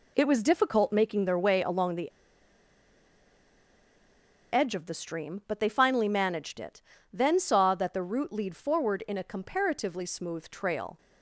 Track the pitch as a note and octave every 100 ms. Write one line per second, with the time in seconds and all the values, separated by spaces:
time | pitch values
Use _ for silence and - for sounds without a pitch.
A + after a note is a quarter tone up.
0 | _ - C#4+ C4 G#3+ E4+ - A3 G3+ G#3
1 | A3 G#3 F#3 F3+ G3 F#3+ F3 F3+ F3+ E3+
2 | E3+ _ _ _ _ _ _ _ _ _
3 | _ _ _ _ _ _ _ _ _ _
4 | _ _ _ _ _ B3 C#4 F#3+ E3 E3
5 | - E3 D3+ G3 - G#3 G#3+ - C4 B3+
6 | G#3+ G3+ F#3+ E3 - - E2+ - _ -
7 | _ F#3 C4+ F4+ - G#3 F#3+ F#3 F#3 F#3+
8 | F3+ A#3+ D4 G#3+ G3 E3+ - D#4+ A#3 G3
9 | - G3 - G3+ F#3 F#4 G4 D4 G3 E3+
10 | F3+ - F3 E3 - - F#3+ D3 F2 -
11 | _ _